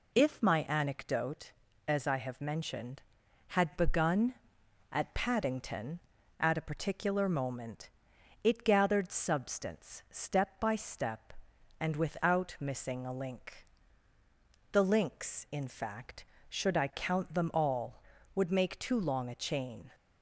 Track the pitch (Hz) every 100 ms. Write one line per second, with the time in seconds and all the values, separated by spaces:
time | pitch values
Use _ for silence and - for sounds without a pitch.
0 | _ 233 294 - 208 160 - 151 143 135
1 | - 123 123 151 - _ _ _ - 147
2 | 147 135 127 120 147 156 156 113 120 135
3 | - _ _ _ - - 175 - 170 170
4 | 160 190 240 - _ _ _ _ _ -
5 | - - - 240 143 127 - - 117 175
6 | _ _ _ _ 160 160 - 147 - 190
7 | 202 202 196 156 127 123 113 101 - _
8 | _ _ - - 214 233 - 202 196 208
9 | 180 - - 147 120 - 101 78 - -
10 | - - - 190 202 - 220 220 - -
11 | 123 113 _ - - _ - - 160 151
12 | 156 - 175 180 180 - 139 131 - 127
13 | 127 127 131 123 - - - _ - -
14 | _ _ _ _ _ _ _ 202 190 214
15 | 170 - - - - 147 131 - 110 104
16 | - - - - - - 196 170 139 -
17 | - 185 - 170 165 160 147 127 117 -
18 | - - - - 180 190 185 - - 247
19 | 160 131 123 120 - 147 127 110 123 -
20 | _ _